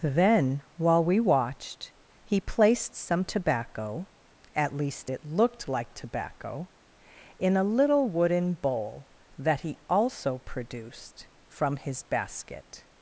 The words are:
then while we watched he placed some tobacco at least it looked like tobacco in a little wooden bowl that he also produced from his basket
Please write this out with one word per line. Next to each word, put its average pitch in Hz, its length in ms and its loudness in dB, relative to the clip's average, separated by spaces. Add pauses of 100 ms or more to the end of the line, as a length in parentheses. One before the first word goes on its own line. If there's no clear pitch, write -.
then 147 600 4 (140)
while 165 260 4
we 180 160 4
watched 139 720 0 (340)
he 196 140 0
placed - 560 2
some 175 300 -2
tobacco 120 840 -4 (480)
at 147 200 0
least 143 360 -4
it 131 160 -6
looked 185 420 0
like 123 260 -6
tobacco 127 760 -10 (720)
in 190 160 2
a 190 80 2
little 269 440 4
wooden 175 460 2
bowl 127 540 -4 (300)
that 139 240 0
he 160 160 -8 (100)
also 180 560 0
produced - 840 -10 (220)
from 143 300 -2
his - 260 -8
basket - 800 -8 (180)